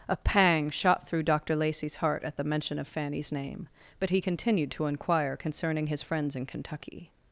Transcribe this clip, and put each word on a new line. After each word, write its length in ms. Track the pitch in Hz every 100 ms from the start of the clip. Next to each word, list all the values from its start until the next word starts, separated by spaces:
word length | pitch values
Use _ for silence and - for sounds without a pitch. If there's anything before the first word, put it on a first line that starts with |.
| -
A 60 |
pang 560 | 180 - 208 185 160 147
shot 360 | - 185 175 -
through 160 | 165
Doctor 320 | 160 151 -
Lacey's 420 | 156 156 156 151 -
heart 260 | 156 147
at 160 | 151 -
the 60 |
mention 360 | 147 151 - 147
of 80 | 143
Fanny's 460 | 160 147 147 147
name, 340 | 147 139 - 170 _ - -
but 100 | 190
he 120 | 185
continued 500 | 185 170 240 202 143
to 140 | - 151
inquire 500 | 143 - 165 143 135
concerning 520 | 165 - 165 156 151
his 160 | 147
friends 320 | - 156 147 139
in 100 | 135
Kentucky. 680 | 120 143 151 - - 170 _ _